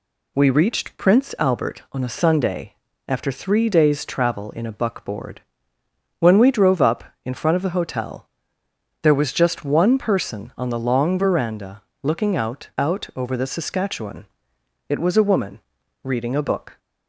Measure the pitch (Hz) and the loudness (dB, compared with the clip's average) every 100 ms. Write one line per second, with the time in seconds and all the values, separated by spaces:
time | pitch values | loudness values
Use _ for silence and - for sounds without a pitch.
0 | _ _ _ 135 143 127 190 - - - | _ _ _ 2 2 4 2 -2 -10 -2
1 | - 233 - - 143 120 113 - _ 131 | 4 4 2 -4 -2 0 -4 -8 _ -6
2 | 123 - 165 160 113 87 - _ _ _ | -6 0 2 2 0 -4 -12 _ _ _
3 | - 131 139 - - 214 226 175 151 143 | -6 -4 -4 -6 0 0 2 4 4 2
4 | - - 120 113 104 - 113 107 117 - | -6 -2 -2 -2 -8 -8 -10 -4 -4 -4
5 | - 104 90 - _ _ _ _ _ _ | -8 -8 -8 -14 _ _ _ _ _ _
6 | _ _ 170 196 254 254 190 185 123 120 | _ _ 6 8 6 6 2 4 2 2
7 | - _ - 127 156 175 185 180 170 117 | -8 _ -8 -2 0 0 -2 -4 -4 -4
8 | 107 - _ _ _ _ _ _ _ _ | -6 -12 _ _ _ _ _ _ _ _
9 | 156 143 147 - 170 - 143 151 202 262 | 2 2 0 2 0 0 0 4 4 2
10 | - 190 - 107 98 - 123 117 117 131 | 0 -2 -2 -10 -10 -6 -4 -2 0 2
11 | 156 185 196 170 117 107 98 101 _ _ | 2 0 0 0 -2 -6 -10 -14 _ _
12 | 139 165 208 170 113 135 - - 143 190 | -4 -2 -2 0 -2 -6 -8 -4 -2 -2
13 | - - 123 127 135 - - 185 190 - | -6 -8 -4 -4 -4 -6 -6 -4 -6 -6
14 | 104 - - _ _ _ _ _ _ 147 | -10 -10 -16 _ _ _ _ _ _ -2
15 | 175 190 202 175 98 - _ _ _ _ | 2 2 2 0 -2 -12 _ _ _ _
16 | 131 123 117 139 147 - - - _ _ | -6 -4 -2 -4 -2 -4 -6 -20 _ _